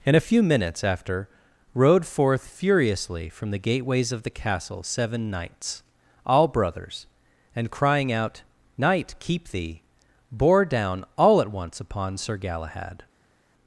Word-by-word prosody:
In 140 Hz, +2 st, +5 dB
a 160 Hz, -, +5 dB
few 235 Hz, 0 st, +5 dB
minutes 135 Hz, -, +1 dB
after 95 Hz, 0 st, -3 dB, 0.5 s
rode 160 Hz, +7 st, +6 dB
forth 135 Hz, -3 st, +2 dB
furiously 105 Hz, -, 0 dB
from 105 Hz, +5 st, -9 dB
the 100 Hz, -, -4 dB
gateways 125 Hz, +3 st, 0 dB
of 115 Hz, -3 st, -6 dB
the -, -, -6 dB
castle -, -, -5 dB
seven 115 Hz, -2 st, -3 dB
knights, 90 Hz, -3 st, -8 dB, 0.4 s
all -, -, +6 dB
brothers, 65 Hz, -, -4 dB, 0.5 s
and 115 Hz, -1 st, -4 dB
crying 140 Hz, -1 st, +2 dB
out, 110 Hz, -1 st, -3 dB, 0.3 s
"Knight, -, -, +1 dB
keep 170 Hz, -1 st, -5 dB
thee," 80 Hz, -4 st, -8 dB, 0.5 s
bore 175 Hz, -, +5 dB
down 100 Hz, -, -2 dB
all 195 Hz, +4 st, +8 dB
at 105 Hz, -, -3 dB
once 85 Hz, -5 st, -9 dB
upon 95 Hz, -1 st, -7 dB
Sir 105 Hz, +3 st, -5 dB
Galahad. 85 Hz, -5 st, -9 dB
115 Hz, 140 wpm, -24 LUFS, 95-140 Hz, 0.5 s, all